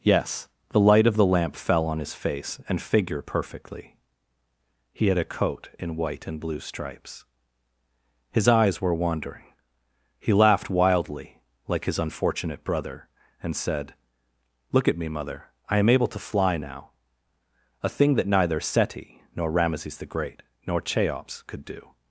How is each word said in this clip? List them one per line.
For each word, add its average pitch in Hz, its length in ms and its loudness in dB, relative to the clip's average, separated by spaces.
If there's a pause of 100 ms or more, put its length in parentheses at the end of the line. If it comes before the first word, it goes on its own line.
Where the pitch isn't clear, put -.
"Yes. - 440 2 (220)
The 110 100 2
light 104 260 8
of 107 120 4
the 107 80 6
lamp 87 320 2
fell 82 280 0
on 80 140 -2
his 73 140 -8
face - 460 -6 (100)
and 87 120 -2
figure 87 400 -2
perfectly. - 760 -8 (960)
He 110 140 0
had 95 100 2
a 90 80 0
coat - 520 -4
in 82 200 -6
white 78 300 -6
and 80 120 -8
blue 78 220 -6
stripes, - 640 -12 (1040)
his 107 160 2
eyes 113 320 4
were 90 140 0
wandering 82 500 -4 (760)
he - 160 0
laughed 104 360 4
wildly, 90 720 0 (260)
like 87 180 -2
his 87 120 -2
unfortunate 80 680 -4
brother, 73 460 -6 (320)
and 82 140 -4
said, 73 400 -4 (760)
'Look 131 160 2
at - 80 2
me, 82 140 -4
mother, 73 380 -6 (200)
I 104 120 2
am 104 100 4
able 123 160 6
to - 140 -8
fly 95 380 0
now, 67 340 -10 (880)
a 98 80 -2
thing 143 260 2
that 98 120 0
neither 90 320 2
Seti, - 640 -4 (120)
nor 85 160 -2
Rameses 80 460 -2
the - 80 -10
Great, 78 380 -8 (240)
nor 87 120 0
Cheops 85 680 -4
could 71 180 -12
do. - 300 -14 (160)